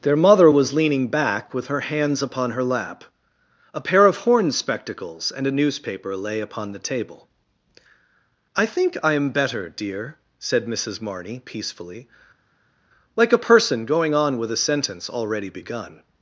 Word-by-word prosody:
Their 145 0 +2
mother 180 +1 +8
was 140 -2 +4
leaning 145 -5 +1
back 120 -6 -1
with 125 -1 -5
her 140 0 -3
hands 145 -2 -1
upon 130 -2 -3
her 130 +2 -3
lap, 125 -2 -4 0.7
a - - -7
pair 195 +2 +6
of 200 0 +4
horn 235 -1 +3
spectacles 80 0 -4
and 135 0 -6
a 135 - 0
newspaper 140 -9 -3
lay 105 +3 -5
upon 105 -1 -8
the 100 - -12
table. - - -7 1.3
"I 200 - +4
think 360 +9 -1
I 155 - +4
am 145 -1 0
better, 135 -2 -2
dear," 105 +8 -9 0.2
said - - -1
Missus 110 -2 -5
Marney 105 +3 -9
peacefully, 110 -1 -11 1.1
like 235 +1 +4
a 235 - +7
person 230 - +4
going 155 +1 +1
on 150 -3 +2
with 115 -1 -5
a 115 - -4
sentence 140 - -1
already 110 -4 -5
begun. 95 -4 -12
135 Hz, 160 wpm, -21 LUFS, 110-150 Hz, 1.3 s, mother